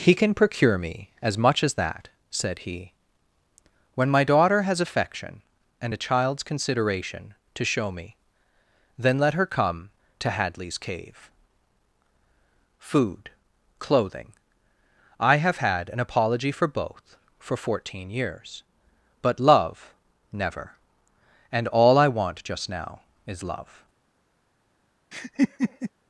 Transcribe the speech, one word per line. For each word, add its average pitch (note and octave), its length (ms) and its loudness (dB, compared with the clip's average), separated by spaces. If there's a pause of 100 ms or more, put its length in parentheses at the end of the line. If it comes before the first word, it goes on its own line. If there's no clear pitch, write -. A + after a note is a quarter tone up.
"He F3 140 6
can G#3+ 180 2
procure B2 460 2
me F2 320 -10 (100)
as G#2 160 -2
much A#2+ 260 4
as D3+ 120 -2
that," - 340 -4 (220)
said - 340 -6
he. F2+ 280 -10 (1000)
"When C3 160 0
my C#3 140 4
daughter E3+ 400 4
has F#3 180 -2
affection - 640 -4 (360)
and A#2 140 -4
a G#2+ 120 -8
child's C3 380 0
consideration G#2 920 -4 (200)
to A#2+ 120 -4
show G#2+ 260 -2
me, F2+ 240 -14 (840)
then B2+ 200 2
let D3 160 2
her F3+ 120 0
come F2+ 440 -2 (300)
to A#2+ 100 -4
Hadley's F#2 480 -6
cave. - 520 -12 (1500)
Food! - 540 0 (460)
Clothing! G2+ 560 -2 (840)
I B2+ 180 4
have D#3 220 0
had F#2 320 -2
an A#2+ 100 -6
apology B2 520 0
for - 160 -2
both - 500 -8 (200)
for - 200 -6
fourteen - 500 -6
years, G#2+ 560 -8 (560)
but B2 180 0
love, B2+ 560 4 (380)
never; - 460 -6 (720)
and A#2 160 -2
all A#2+ 300 8
I D3 100 6
want G2 340 -2
just - 280 -8
now - 320 -10 (240)
is F#2+ 180 -10
love!" - 400 -10 (2250)